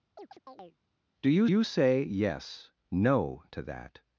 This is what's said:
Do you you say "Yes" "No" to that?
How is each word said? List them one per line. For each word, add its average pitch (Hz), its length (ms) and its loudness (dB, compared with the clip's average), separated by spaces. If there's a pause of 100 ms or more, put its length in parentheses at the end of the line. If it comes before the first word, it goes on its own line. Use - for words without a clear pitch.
(1200)
Do 139 80 2
you 202 180 4
you 220 180 2
say 135 400 2
"Yes" 95 680 -4 (200)
"No" 92 580 0
to - 140 -12
that? 62 380 -14 (180)